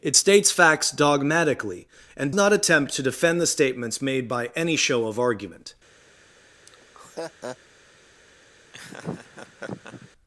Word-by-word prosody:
It 145 -2 +3
states 200 +4 +6
facts 165 -5 +3
dogmatically, 145 +2 -1 0.3
and 140 +2 -6
not 200 +1 +2
attempt 175 -10 +2
to 140 - -4
defend 165 +6 -1
the 165 - -1
statements 120 -5 -2
made 135 -2 -4
by 120 -1 -6
any 165 -1 -2
show 115 -5 0
of 110 +2 -9
argument. 105 -7 -6
145 Hz, 100 wpm, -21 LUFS, 125-170 Hz, 0.3 s, states